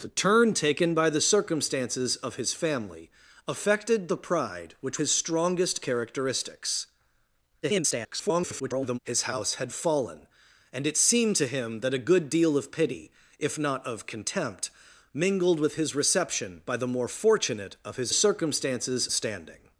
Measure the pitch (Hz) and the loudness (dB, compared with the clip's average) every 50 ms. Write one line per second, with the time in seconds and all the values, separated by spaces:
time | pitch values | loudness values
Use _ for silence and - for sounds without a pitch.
0 | - - _ - - 185 214 233 233 226 - - - 151 143 - 180 170 170 160 | -14 -6 _ 0 2 4 6 6 6 4 4 2 2 2 2 2 2 2 4 2
1 | 160 160 147 151 - - 208 208 - - 165 147 131 - 156 135 123 113 - 131 | 2 2 2 2 4 4 4 4 4 2 -2 -2 0 -2 -2 -2 -2 -4 -2 -2
2 | 127 120 - - - 123 - - 117 - - - 175 160 147 127 107 95 85 82 | -2 -2 -2 -4 -4 -8 -6 -4 -4 -4 -4 -2 -2 -2 -2 -2 -4 -8 -12 -16
3 | 82 _ _ _ - - - - _ - 139 - - 202 208 208 208 - 226 214 | -18 _ _ _ -20 -20 -20 -14 _ -8 -8 -2 2 2 2 2 2 0 0 0
4 | 180 165 185 - - - 180 160 131 104 90 87 85 82 - _ - 135 135 - | 0 -4 -4 -4 -2 -2 0 0 0 -2 -6 -10 -12 -14 -16 _ -8 -6 -2 -2
5 | 151 135 - - - 170 165 160 165 180 185 170 185 165 - - - 143 123 120 | 0 0 0 0 0 0 0 2 2 2 2 2 0 0 -2 -4 -2 -2 -2 -2
6 | 117 113 - 143 131 135 120 - - - 76 _ - - - - - _ _ _ | -2 -4 -4 -4 -2 -2 -2 -2 -6 -6 -12 _ -6 -4 -4 -4 -6 _ _ _
7 | _ _ _ _ _ _ _ _ _ _ _ _ - 143 208 190 147 - 147 123 | _ _ _ _ _ _ _ _ _ _ _ _ -2 0 0 2 2 0 -2 -2
8 | 110 _ - - - 202 165 175 180 - - - 135 127 127 135 135 120 123 123 | -6 _ -10 -4 -2 0 0 0 0 -2 -6 -6 -6 -4 -2 -4 -2 -2 -4 -6
9 | _ - 120 - - - 113 220 101 - - - 135 123 - - - 170 156 147 | _ -4 -2 -2 -2 -2 -4 -2 -4 -4 -4 -4 -6 -6 -6 -2 0 2 2 2
10 | 123 87 80 76 - _ _ _ _ _ _ _ _ _ - 127 139 156 147 - | 0 -2 -6 -16 -20 _ _ _ _ _ _ _ _ _ -8 -2 -2 0 2 4
11 | - - 233 240 233 220 196 - 147 123 139 135 120 113 113 110 107 131 131 131 | 4 6 6 6 4 4 4 2 2 2 0 -2 -2 -4 -4 -2 -2 0 0 0
12 | 110 131 185 180 160 127 160 165 165 160 143 139 - - - 156 165 123 - 80 | 4 4 4 4 4 2 2 4 4 6 4 2 0 -2 0 0 0 0 0 -8
13 | 78 - _ _ _ _ _ _ - 143 - 156 147 143 135 127 - 135 117 98 | -12 -18 _ _ _ _ _ _ -4 -4 -2 -2 -2 -2 -2 -2 -4 -8 -8 -8
14 | - - - 110 101 - - 196 160 120 92 - - - _ - - - - - | -10 -10 -10 -8 -8 -4 -2 -2 -2 -2 -4 -8 -10 -12 _ -20 -20 -20 -20 -20
15 | _ _ - 139 170 196 196 190 175 180 175 151 151 147 - 156 156 143 - 143 | _ _ -4 0 0 2 2 4 4 4 4 4 2 0 2 0 -2 -2 0 0
16 | 139 - - 190 170 - - - 123 95 87 80 _ - 123 113 127 123 123 123 | 0 2 2 2 0 0 -2 -6 -6 -6 -10 -12 _ -4 -2 -2 -2 -2 0 -2
17 | 123 113 - - - 220 220 196 - - 123 104 98 92 - _ _ 107 101 - | -2 -4 -4 2 4 4 6 6 2 -2 -4 -4 -6 -12 -14 _ _ -10 -6 -4
18 | 123 110 - - - 208 196 202 165 151 131 - - 139 127 117 - 127 127 123 | -2 0 2 4 4 4 2 2 -2 -2 0 0 -2 -2 -2 -2 -2 -2 -2 -2
19 | - - - - - 117 104 90 80 76 78 - _ _ _ | 0 0 -2 -2 -2 -4 -6 -6 -12 -16 -20 -20 _ _ _